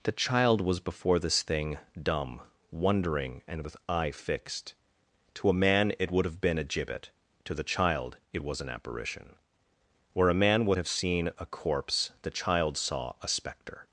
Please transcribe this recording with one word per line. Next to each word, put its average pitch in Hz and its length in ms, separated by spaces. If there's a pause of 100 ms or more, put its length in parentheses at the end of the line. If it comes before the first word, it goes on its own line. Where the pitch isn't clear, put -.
The - 80
child 123 500
was 90 180
before 90 400
this 82 240
thing, 76 340 (240)
dumb, 71 400 (300)
wondering, 82 760
and 80 160
with 73 140 (100)
eye 82 220
fixed. - 640 (600)
To - 140
a 92 40
man 98 460
it 92 100
would 90 160
have 87 160
been 87 160
a 78 60
gibbet; 73 460 (360)
to - 80
the 76 100
child 73 540 (160)
it 85 100
was 71 180
an 67 80
apparition. 60 680 (800)
Where 92 160
a 87 40
man 104 320
would 95 140
have 90 100
seen 87 500
a - 80
corpse - 680 (100)
the 80 80
child 82 460
saw 64 440
a - 60
spectre. - 680